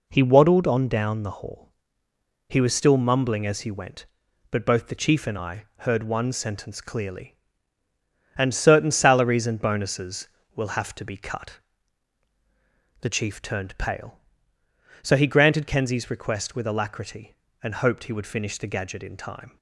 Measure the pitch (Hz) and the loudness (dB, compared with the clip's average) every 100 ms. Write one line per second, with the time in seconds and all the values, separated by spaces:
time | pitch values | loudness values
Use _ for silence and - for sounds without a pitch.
0 | _ - 127 135 151 180 175 127 131 110 | _ 2 8 8 8 6 4 0 0 0
1 | 107 107 101 - - - _ _ _ _ | -2 -4 -6 -10 -14 -14 _ _ _ _
2 | _ _ _ _ _ 135 123 - 147 135 | _ _ _ _ _ 0 2 4 4 6
3 | 120 131 123 107 104 101 117 101 92 - | 4 2 0 -2 -4 -6 -8 -10 -12 -16
4 | - _ _ _ _ 123 107 117 - - | -20 _ _ _ _ -4 0 0 0 -4
5 | - 156 - 98 87 104 - _ 127 113 | 2 2 0 -8 -10 -12 -16 _ -2 -2
6 | 110 110 123 123 113 101 - - - 120 | 0 -2 -2 -4 -6 -8 -12 -14 -10 -8
7 | 98 92 - _ _ _ _ _ _ _ | -6 -10 -16 _ _ _ _ _ _ _
8 | _ _ _ - 131 117 - 156 151 - | _ _ _ -2 -2 4 6 6 4 4
9 | 143 127 120 120 113 110 110 104 98 - | 4 6 4 2 0 -2 -2 -2 -4 -8
10 | 92 92 - _ _ - 107 - 101 - | -10 -12 -14 _ _ -8 -4 -4 -6 -10
11 | 101 98 - - - - _ _ _ _ | -12 -12 -10 -10 -10 -20 _ _ _ _
12 | _ _ _ _ _ _ _ _ _ _ | _ _ _ _ _ _ _ _ _ _
13 | 120 - 113 - - 104 95 - - 95 | -6 -4 -4 -6 -8 -6 -6 -6 -6 -6
14 | 110 - _ _ _ _ _ _ _ - | -10 -20 _ _ _ _ _ _ _ -16
15 | - 139 143 143 151 151 143 143 131 123 | 2 4 4 6 6 4 0 -2 0 -4
16 | - 113 - 104 - 131 110 107 104 - | -4 -8 -4 -4 -4 -6 -4 -4 -4 -8
17 | 101 110 107 _ _ _ 117 101 127 113 | -12 -14 -18 _ _ _ -8 0 0 0
18 | - 107 - 113 104 - 104 107 95 101 | -6 -8 -4 -4 -4 -6 -6 -6 -6 -10
19 | 98 98 - 90 - _ | -12 -12 -12 -12 -16 _